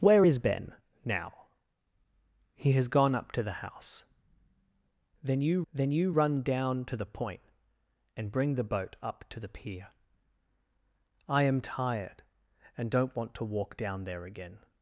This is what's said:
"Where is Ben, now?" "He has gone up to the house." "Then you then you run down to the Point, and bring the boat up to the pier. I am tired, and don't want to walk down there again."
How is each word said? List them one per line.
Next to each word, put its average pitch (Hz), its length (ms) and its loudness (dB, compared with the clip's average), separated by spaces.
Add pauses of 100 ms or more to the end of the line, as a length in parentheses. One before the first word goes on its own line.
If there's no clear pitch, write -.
"Where 202 240 10
is 151 160 6
Ben, 98 360 -2 (280)
now?" 95 440 -6 (1080)
"He - 160 2
has 131 160 4
gone 139 280 4
up - 180 -6
to 120 100 0
the 101 160 -6
house." - 460 -12 (1160)
"Then 135 200 -2
you 170 200 2 (100)
then 139 200 0
you 175 200 2
run 151 320 2
down 127 440 -2
to 127 100 -6
the 104 80 -4
Point, 98 380 -8 (760)
and 107 160 -6
bring 139 220 0
the 123 100 0
boat 101 380 -4
up - 260 -8
to - 120 -12
the 113 100 -12
pier. 92 380 -12 (1400)
I 143 140 4
am 135 180 4
tired, 120 600 -6 (560)
and 120 120 -4
don't 127 240 0
want 117 200 -6
to - 100 -8
walk 104 320 -4
down 98 300 -6
there 87 180 -8
again." 90 360 -14 (220)